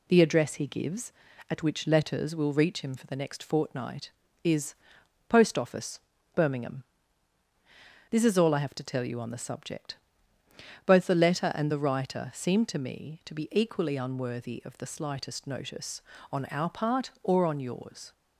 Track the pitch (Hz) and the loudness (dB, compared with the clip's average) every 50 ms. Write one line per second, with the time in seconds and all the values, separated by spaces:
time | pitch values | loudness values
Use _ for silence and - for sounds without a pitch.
0 | _ _ 185 175 170 151 165 160 151 - - - 151 127 - - - 139 175 240 | _ _ 8 8 8 8 6 2 2 2 -2 -6 -8 -6 -4 -6 -6 -4 -6 -8
1 | - - _ _ _ - - - - _ 165 - 165 156 143 - - 151 156 156 | -10 -14 _ _ _ -20 -20 -20 -8 _ -6 0 0 -2 -2 -2 0 4 4 4
2 | 147 - - - 139 151 165 160 147 147 139 147 151 180 - - - 139 131 - | 4 2 -4 -4 -4 -4 -4 -2 -2 0 4 2 2 2 0 -6 -8 -8 -8 -10
3 | - - 135 135 139 - - - - - - 156 151 - - 135 120 123 127 143 | -10 -10 -8 -8 -8 -8 -10 -16 -6 -2 0 0 0 -2 -6 -8 -8 -8 -10 -12
4 | - - _ _ _ _ _ _ _ 175 160 151 143 - - _ _ - - - | -14 -16 _ _ _ _ _ _ _ 2 2 2 0 -6 -12 _ _ -20 -20 -20
5 | _ _ _ _ _ _ - 233 226 - - 139 120 - - 107 - - - - | _ _ _ _ _ _ 6 6 6 6 2 -4 -6 -4 -8 -10 -10 -10 -14 -16
6 | _ _ _ _ _ _ _ - 165 139 135 123 117 - - 135 - _ _ _ | _ _ _ _ _ _ _ 2 2 2 0 -4 -6 -8 -10 -12 -16 _ _ _
7 | _ _ _ _ _ _ _ _ _ _ _ _ _ _ - - - - - - | _ _ _ _ _ _ _ _ _ _ _ _ _ _ -20 -20 -20 -20 -20 -20
8 | _ _ - 226 226 233 185 185 170 160 147 143 151 170 - - 143 - - 127 | _ _ 0 4 4 4 6 6 6 6 4 2 0 -4 -6 -10 -10 -4 -4 -2
9 | 123 123 123 120 117 117 120 120 - - 120 - - - - - _ - - _ | -2 -2 -6 -6 -8 -8 -10 -10 -8 -10 -10 -10 -8 -12 -12 -12 _ -18 -20 _
10 | _ _ _ _ _ _ _ _ _ _ _ - - - - - _ - 190 185 | _ _ _ _ _ _ _ _ _ _ _ -20 -20 -20 -20 -8 _ 6 6 8
11 | - - 185 170 170 170 180 - - 170 - - 147 147 151 143 147 143 131 135 | 8 4 4 6 6 6 4 2 -2 -2 -2 -2 -2 -2 0 0 0 0 0 0
12 | 135 - - 120 123 127 - - - 175 185 214 233 - - 156 131 127 - - | -4 -6 -6 -8 -8 -8 -10 -4 0 2 2 2 2 0 -2 -6 -6 -6 -8 -10
13 | 147 147 156 - _ - 160 156 151 - - 202 226 226 - - 175 151 143 135 | -12 -14 -14 -16 _ -12 -10 -10 -10 0 0 0 0 0 -2 -4 -2 -2 -2 -4
14 | 127 131 131 127 127 123 120 123 - 120 117 - - 120 - - - - - - | -4 -4 -4 -4 -4 -6 -6 -6 -8 -8 -10 -10 -12 -14 -12 -12 -12 -12 -10 -8
15 | 165 147 139 131 - - - - _ 143 135 - - - - - - - - - | -6 -6 -6 -6 -8 -10 -12 -12 _ -8 -8 -8 -8 -10 -10 -10 -10 -10 -12 -14
16 | _ - - - - - - 139 131 - 147 143 160 180 - - 226 226 247 262 | _ -20 -20 -20 -14 -8 -6 -6 -6 -4 -4 -4 -4 -4 -2 -2 -2 0 0 -2
17 | 240 - _ _ - - 180 185 180 160 151 143 131 123 117 - - - - - | -2 -6 _ _ 0 2 2 2 2 2 0 -4 -6 -6 -8 -10 -12 -16 -16 -18
18 | - - _ _ _ _ _ | -20 -20 _ _ _ _ _